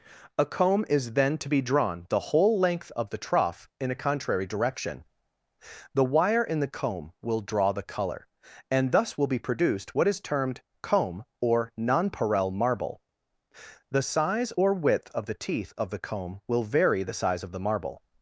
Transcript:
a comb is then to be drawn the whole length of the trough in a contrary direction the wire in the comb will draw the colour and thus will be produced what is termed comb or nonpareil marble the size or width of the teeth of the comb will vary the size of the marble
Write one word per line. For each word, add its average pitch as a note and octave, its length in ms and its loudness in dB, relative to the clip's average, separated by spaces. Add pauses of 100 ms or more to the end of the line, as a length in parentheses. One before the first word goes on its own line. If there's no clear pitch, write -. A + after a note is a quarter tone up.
(340)
a D3 120 2
comb G3 420 2
is B2+ 240 0
then C#3 240 2
to D3 120 -10
be C#3 120 2
drawn A#2 480 0
the G2+ 240 0
whole G3 240 4
length F3 380 0
of A2+ 160 -4
the G#2+ 80 -6
trough G2+ 500 0 (100)
in B2+ 120 -2
a B2+ 100 -6
contrary B2+ 460 -2
direction F#2+ 580 -4 (880)
the C3+ 100 4
wire F3 400 2
in D#3+ 160 -2
the C#3+ 80 0
comb F#2 540 -4
will A2+ 180 0
draw G2+ 320 2
the G2 120 -4
colour - 420 -4 (460)
and C3 200 2
thus G#3 240 2
will C#3+ 120 2
be C3 100 0
produced A#2+ 560 -2
what D#3 140 2
is G3+ 120 0
termed C3 440 -4 (180)
comb A2 440 0 (140)
or A#2 360 2
nonpareil A2+ 760 2
marble G2+ 520 -2 (880)
the C3+ 120 2
size G3 520 -2
or G3 180 2
width D3 440 2
of G#2+ 100 -4
the G#2+ 140 -6
teeth B2 360 -4
of G2+ 140 -2
the G2+ 100 -6
comb F#2+ 480 -6
will A#2+ 140 2
vary A#2 400 2
the F#2+ 160 -4
size F#2 240 0
of F2+ 100 -10
the F#2+ 140 -6
marble G2+ 380 -4 (180)